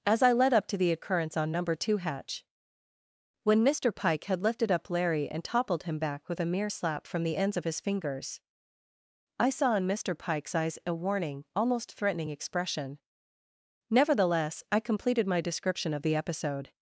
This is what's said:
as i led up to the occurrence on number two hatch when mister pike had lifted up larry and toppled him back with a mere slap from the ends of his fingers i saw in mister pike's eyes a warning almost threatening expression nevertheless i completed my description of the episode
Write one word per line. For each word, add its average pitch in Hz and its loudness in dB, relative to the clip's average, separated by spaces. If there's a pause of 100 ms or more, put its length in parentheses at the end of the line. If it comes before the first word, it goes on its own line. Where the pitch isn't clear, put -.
as 220 4
i 247 6
led 254 4
up 214 4
to 196 -2
the 175 4
occurrence 165 -2
on 160 0
number 170 0
two 208 0
hatch 170 -6 (1000)
when 220 4
mister 262 2
pike 160 -2
had 185 -2
lifted 220 0
up 170 0
larry 170 0
and 165 -6
toppled 233 -2
him 156 -4
back 147 -4
with - -4
a 165 0
mere 196 -2
slap 160 -4
from 170 -2
the 165 -2
ends 196 0
of 156 -4
his 165 -4
fingers 156 -4 (1000)
i 240 4
saw 262 2
in 185 2
mister 196 -2
pike's 156 -4
eyes 165 0
a 175 0
warning 165 -4 (100)
almost 240 0
threatening 170 -2
expression 147 -6 (920)
nevertheless 196 2
i 214 2
completed 233 0
my 175 2
description 170 -2
of 147 -2
the 156 2
episode 147 -4 (180)